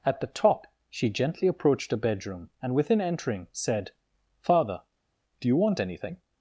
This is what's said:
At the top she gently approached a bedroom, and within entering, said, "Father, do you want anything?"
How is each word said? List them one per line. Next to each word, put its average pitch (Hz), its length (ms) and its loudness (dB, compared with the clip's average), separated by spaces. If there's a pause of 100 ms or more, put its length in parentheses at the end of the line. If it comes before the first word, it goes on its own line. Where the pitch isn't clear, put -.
At 139 160 0
the 143 80 -4
top - 380 2 (240)
she 117 220 -2
gently 143 360 0
approached 143 460 2
a 120 40 -2
bedroom, 98 520 -4 (100)
and 127 140 -4
within 151 260 2
entering, 143 520 -4
said, 107 400 -4 (480)
"Father, 143 420 0 (580)
do 123 80 -2
you 123 80 4
want 196 240 2
anything?" 90 380 -6 (240)